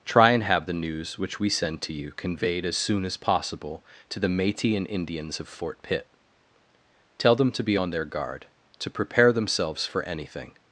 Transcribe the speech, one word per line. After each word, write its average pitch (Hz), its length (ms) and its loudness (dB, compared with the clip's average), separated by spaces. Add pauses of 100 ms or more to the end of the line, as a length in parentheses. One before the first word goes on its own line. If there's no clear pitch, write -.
Try 117 260 8
and 120 120 2
have 92 240 0
the 90 80 -4
news 80 440 -6
which 95 220 -6
we 104 100 2
send 80 320 -4
to 80 120 -8
you 71 180 -8
conveyed 87 540 -2
as 85 100 -2
soon 101 280 0
as 92 120 -4
possible 85 680 -2 (240)
to - 120 -8
the 92 100 2
metis 101 460 2
and 95 120 -2
Indians 80 520 -6
of 80 80 -10
Fort - 340 -8
Pitt. - 260 -4 (1080)
Tell 120 180 6
them 127 160 2
to 120 120 -4
be 104 120 2
on 92 160 0
their 82 140 -2
guard, 67 420 -6 (320)
to - 120 -6
prepare 120 420 4
themselves 98 540 -2
for - 180 -2
anything. - 540 -10 (140)